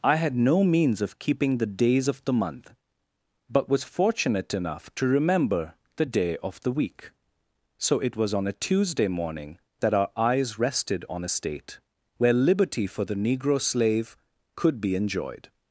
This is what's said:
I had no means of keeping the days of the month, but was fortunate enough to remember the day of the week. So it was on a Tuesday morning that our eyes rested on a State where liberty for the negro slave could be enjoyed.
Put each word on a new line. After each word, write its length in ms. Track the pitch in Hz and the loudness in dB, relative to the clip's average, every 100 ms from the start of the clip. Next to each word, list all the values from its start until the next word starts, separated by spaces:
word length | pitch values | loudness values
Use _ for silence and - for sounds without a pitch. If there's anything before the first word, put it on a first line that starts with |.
I 120 | 127 | 2
had 200 | 156 165 | 2 0
no 280 | 123 123 175 | 2 4 4
means 360 | 196 165 151 104 | 4 4 2 2
of 200 | 101 - | -2 -4
keeping 400 | - 139 139 127 | -4 0 0 0
the 80 | 107 | -2
days 420 | 95 120 131 131 | 2 2 4 0
of 160 | 135 | -2
the 80 | - | -2
month, 420 | 123 92 65 - _ _ _ _ _ _ _ _ | 0 0 -6 -20 _ _ _ _ _ _ _ _
but 180 | 135 - | 0 2
was 160 | 135 | -2
fortunate 680 | - - 202 226 135 101 - | -2 0 0 0 0 0 -2
enough 360 | 98 85 76 - - | -4 -4 -8 -12 -4
to 100 | 131 | 0
remember 680 | 139 160 185 127 92 78 _ _ - | 2 2 2 2 0 -2 _ _ -6
the 80 | |
day 320 | 151 110 87 82 | -2 0 0 -2
of 240 | 95 - | -6 -4
the 100 | 127 | -4
week. 400 | 135 113 - - _ _ _ _ _ _ _ | -2 -4 -6 -20 _ _ _ _ _ _ _
So 200 | - 139 | -2 0
it 160 | 123 | 0
was 180 | 110 107 | -2 -2
on 140 | 101 98 | 0 -2
a 60 | |
Tuesday 560 | - - 190 196 139 101 | -4 -2 0 0 0 0
morning 500 | 90 85 78 73 82 _ _ | 0 -4 -6 -12 -16 _ _
that 140 | 107 | 0
our 160 | 104 98 - | 2 0 0
eyes 400 | 117 131 127 107 | 0 2 -2 -2
rested 460 | 123 - - 92 - | -2 -2 -4 -6 -4
on 160 | 87 | -6
a 40 | 87 | -4
State 520 | - 80 73 - - _ _ _ _ | -4 -4 -8 -12 -20 _ _ _ _
where 160 | 120 | 2
liberty 520 | 120 139 190 190 - 98 | 4 4 2 0 -2 -4
for 200 | - 95 | -4 -4
the 80 | |
negro 440 | 101 107 131 139 139 | 0 0 0 0 0
slave 580 | - 123 113 110 113 - _ _ _ | 0 2 2 2 -4 -14 _ _ _
could 280 | - 165 127 | -2 -2 0
be 120 | 98 | -2
enjoyed. 540 | 92 104 95 67 - - _ _ | 0 -2 -2 -6 -12 -20 _ _